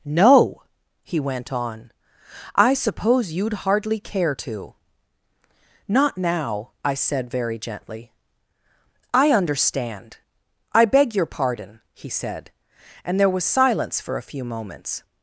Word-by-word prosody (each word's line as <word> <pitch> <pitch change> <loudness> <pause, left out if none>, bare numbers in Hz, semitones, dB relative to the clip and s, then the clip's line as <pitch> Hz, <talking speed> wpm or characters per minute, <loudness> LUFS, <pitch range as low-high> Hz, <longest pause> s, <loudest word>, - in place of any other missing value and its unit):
"No," 180 - +6 0.4
he 165 - -3
went 135 -2 -5
on, 120 -2 -6 0.6
"I 255 - +6
suppose 240 -4 +1
you'd 200 +7 -2
hardly 210 +2 0
care 190 -8 -2
to." 110 -7 -9 1.1
"Not 270 +2 +2
now," 160 - -3
I 140 -1 +1
said 135 -2 -1
very 120 -2 -4
gently. 110 +1 -10 1.0
"I 275 +4 +5
understand. 140 - 0 0.5
I 230 +1 +8
beg 260 0 +3
your 185 -4 +2
pardon," 120 - -5
he - - -13
said, - - -6 0.5
and 180 +2 -2
there 195 -1 +5
was 185 -1 -1
silence 260 +1 +2
for - - -5
a - - -7
few 135 -4 -9
moments. 115 -4 -7
160 Hz, 125 wpm, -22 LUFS, -, 1.1 s, I